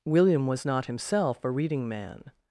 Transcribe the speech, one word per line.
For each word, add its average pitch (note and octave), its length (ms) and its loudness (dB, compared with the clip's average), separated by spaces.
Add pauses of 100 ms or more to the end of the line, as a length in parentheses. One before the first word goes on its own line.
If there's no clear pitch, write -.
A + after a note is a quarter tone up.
William D#3+ 420 4
was C3 180 -2
not C3 220 0
himself C3+ 560 -2
a B2+ 80 -2
reading C#3 360 -2
man. G#2 440 -10 (180)